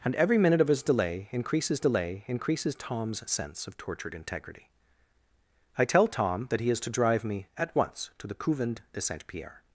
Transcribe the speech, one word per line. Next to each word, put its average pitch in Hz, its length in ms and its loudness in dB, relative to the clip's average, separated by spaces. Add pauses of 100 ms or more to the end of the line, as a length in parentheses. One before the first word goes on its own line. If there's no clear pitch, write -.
And 131 120 0
every 202 220 4
minute 170 240 6
of 147 60 6
his 139 160 2
delay 95 480 0
increases 139 480 -2
delay 98 480 0
increases - 480 -2
Tom's 113 560 -6
sense - 380 -6
of - 100 -14
tortured 82 360 -8
integrity. - 560 -10 (1080)
I 127 60 4
tell 196 240 6
Tom 104 420 0
that 113 120 0
he 117 80 2
is 117 120 2
to - 80 -4
drive 113 340 2
me 101 240 -4 (100)
at 165 180 -4
once - 420 -2
to - 100 -12
the 104 80 -6
Couvent 123 440 -2 (140)
de 101 80 -6
Saint - 260 -6
Pierre. - 340 -12 (120)